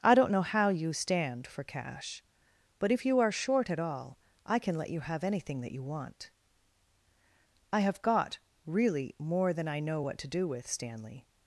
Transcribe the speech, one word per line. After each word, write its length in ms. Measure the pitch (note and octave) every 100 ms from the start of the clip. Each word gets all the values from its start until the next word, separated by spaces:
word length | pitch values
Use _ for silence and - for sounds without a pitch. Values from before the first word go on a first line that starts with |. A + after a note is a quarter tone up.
I 120 | -
don't 160 | B3 B3+
know 100 | G3
how 280 | F3 G#3+ G3+
you 240 | F3 D#3+
stand 520 | D#3 - F3+ C#3+ A#2+
for 180 | B2+ -
cash 600 | C3+ C#3+ B2+ B2+ - - _ _ _ _ _ _
but, 120 | G3+
if 140 | B3
you 140 | C4 C4
are 120 | A3
short 380 | - - C4+ B3
at 80 | D#3+
all, 400 | E3 C3+ B2+ - _ _
I 140 | - A#3
can 180 | A3
let 140 | D#3+ -
you 120 | E3
have 220 | D3 D#3+
anything 380 | F#3 G3+ - C3+
that 100 | A#2+
you 120 | C3
want." 480 | C3 D#3 B2 - - _ _ _ _ _ _ _ _ _ _ _ _ _ _
"I 80 | G#3
have 200 | G3 F#3+
got 380 | A3+ A3 - - _ _
really 480 | - F3+ A#3+ D3+ C3 -
more 340 | D3+ F3 F#3
than 140 | E3+ D#3+
I 140 | D3
know 200 | D3+ D#3
what 200 | C#3 -
to 80 | C#3
do 200 | E3 F3+
with, 200 | B2 -
Stanley. 580 | - A#2+ A2+ A2 A#2+ _ _